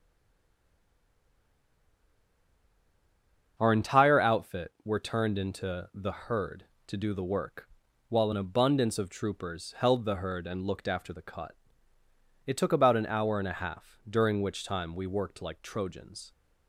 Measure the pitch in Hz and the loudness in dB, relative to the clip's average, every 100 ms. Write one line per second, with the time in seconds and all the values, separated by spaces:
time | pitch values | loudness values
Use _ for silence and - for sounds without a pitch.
0 | _ _ _ _ _ _ _ _ _ _ | _ _ _ _ _ _ _ _ _ _
1 | _ _ _ _ _ _ _ _ _ _ | _ _ _ _ _ _ _ _ _ _
2 | _ _ _ _ _ _ _ _ _ _ | _ _ _ _ _ _ _ _ _ _
3 | _ _ _ _ _ _ 113 110 104 135 | _ _ _ _ _ _ 4 4 6 6
4 | 143 143 110 110 - 92 82 _ 107 104 | 8 8 6 2 -2 -10 -10 _ -4 -4
5 | - 113 110 101 95 - 95 90 90 101 | -2 -2 0 0 -4 -4 -6 -6 -10 -6
6 | 95 - - 113 92 80 - _ - 101 | -6 -8 -4 -4 -4 -10 -20 _ -10 -4
7 | 107 98 90 98 - - - - _ _ | -2 -2 -2 -2 -4 -12 -20 -20 _ _
8 | _ 113 107 104 92 123 131 143 113 107 | _ 0 2 0 0 2 4 4 0 -2
9 | 92 - 107 - 90 82 - - 123 127 | -6 -4 -6 -4 -8 -10 -14 0 2 2
10 | 107 95 92 90 85 92 95 95 - 90 | 0 -2 -4 -6 -6 -6 -4 -4 -2 -4
11 | - 87 - - 80 - _ _ _ _ | -6 -14 -12 -12 -12 -16 _ _ _ _
12 | _ _ _ _ - 131 139 160 131 113 | _ _ _ _ -8 -2 0 6 6 6
13 | 110 110 107 104 95 87 90 78 - - | 2 0 0 0 -2 -4 -6 -8 -18 -20
14 | 107 110 110 104 98 - - 95 85 85 | -2 2 2 2 0 -4 -6 -4 -4 -6
15 | 92 101 92 - 85 82 - 113 95 - | -4 -2 -4 -8 -10 -10 -10 -6 -6 -8
16 | - - - _ _ _ | -18 -18 -20 _ _ _